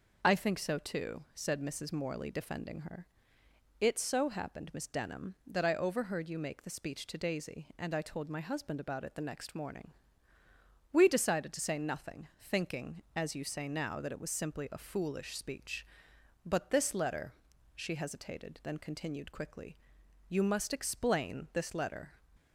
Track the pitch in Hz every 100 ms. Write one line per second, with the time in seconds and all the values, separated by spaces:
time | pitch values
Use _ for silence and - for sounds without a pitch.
0 | _ _ 180 196 220 180 - 147 - 151
1 | 65 - - - - 143 143 - 151 156
2 | 135 - 147 147 - - - 165 151 180
3 | - _ _ _ - _ _ - 220 -
4 | - 254 285 196 - - 156 - - 139
5 | 101 67 190 - - 190 170 - 180 208
6 | 196 190 165 160 147 - - - 160 135
7 | - 160 170 156 - - 151 - 170 156
8 | 151 165 151 156 160 285 - 147 143 131
9 | - - 151 - - 160 139 - - -
10 | _ _ _ - - - - - _ 294
11 | 370 262 - 160 - - - 147 151 135
12 | - - 156 _ - 196 175 127 135 165
13 | - 170 156 143 143 - 143 151 135 147
14 | 143 - 165 - 160 151 139 - - 202
15 | 160 135 - - - 135 - - - -
16 | - - - _ 170 220 - 277 277 196
17 | 147 78 - - - - - - - 156
18 | 143 - - - - 151 156 151 - 156
19 | 165 143 143 - 151 - - - - -
20 | - - - 185 196 208 - 277 - -
21 | 240 175 95 131 156 170 - - 143 -
22 | 147 - - - _